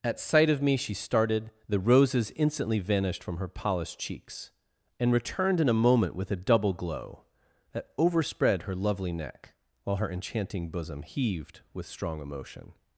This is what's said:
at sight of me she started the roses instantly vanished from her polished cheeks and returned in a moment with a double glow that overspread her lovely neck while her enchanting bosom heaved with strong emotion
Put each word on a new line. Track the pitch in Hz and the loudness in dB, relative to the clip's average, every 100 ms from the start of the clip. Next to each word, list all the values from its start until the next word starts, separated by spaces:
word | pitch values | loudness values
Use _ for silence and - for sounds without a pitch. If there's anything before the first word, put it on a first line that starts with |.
at | 120 110 | -2 -4
sight | - 156 156 | 2 4 4
of | 143 | 2
me | 143 131 | 2 0
she | - | -2
started | 98 - 117 113 110 110 _ - | -6 0 2 2 0 -4 _ -2
the | 101 | 0
roses | 98 127 139 127 110 | 6 6 6 2 -2
instantly | - 151 - 92 110 | 0 0 0 -2 -2
vanished | 92 101 95 85 | 2 2 2 -2
from | - 85 | -6 -6
her | 92 | -6
polished | - 104 90 82 - | -4 -2 -2 -4 -8
cheeks | - 82 - - - _ _ _ _ _ | -10 -10 -12 -16 -16 _ _ _ _ _
and | 120 | 2
returned | 120 - - 190 180 | 2 0 -2 0 2
in | 143 | 4
a | |
moment | 113 120 123 92 | 4 6 4 2
with | - 95 | -2 -4
a | 92 | -4
double | 95 117 101 | 4 4 4
glow | 90 87 69 50 - _ _ _ _ _ | -2 -4 -6 -8 -16 _ _ _ _ _
that | 110 - - | -10 -8 0
overspread | 170 170 147 - 123 92 | 2 2 -2 0 0 2
her | 104 92 | -2 -2
lovely | 101 98 92 | -2 -2 -2
neck | 85 76 - - _ _ _ | -4 -6 -12 -20 _ _ _
while | - 98 | -4 -2
her | 101 | -2
enchanting | 90 - 110 98 95 85 | -4 -4 -6 -4 -4 -4
bosom | 87 80 73 | -6 -6 -8
heaved | 76 - 120 87 73 - _ | -8 -4 -2 -2 -6 -16 _
with | 92 | -12
strong | 82 - 87 78 | -12 -8 -6 -6
emotion | 73 71 64 50 50 - _ | -8 -10 -10 -16 -18 -20 _